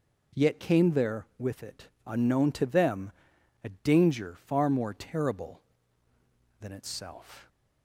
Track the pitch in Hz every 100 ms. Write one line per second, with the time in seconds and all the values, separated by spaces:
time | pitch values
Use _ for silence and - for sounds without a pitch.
0 | _ _ _ - 147 - - 170 175 143
1 | 113 110 - _ 123 120 107 - - _
2 | - 113 120 127 143 - 131 160 165 98
3 | 98 _ _ _ _ _ 113 95 143 156
4 | 175 123 92 85 _ 139 147 131 110 98
5 | - 160 147 95 82 - _ _ _ _
6 | _ _ _ _ _ _ 104 98 - -
7 | 92 - - - - _ _ _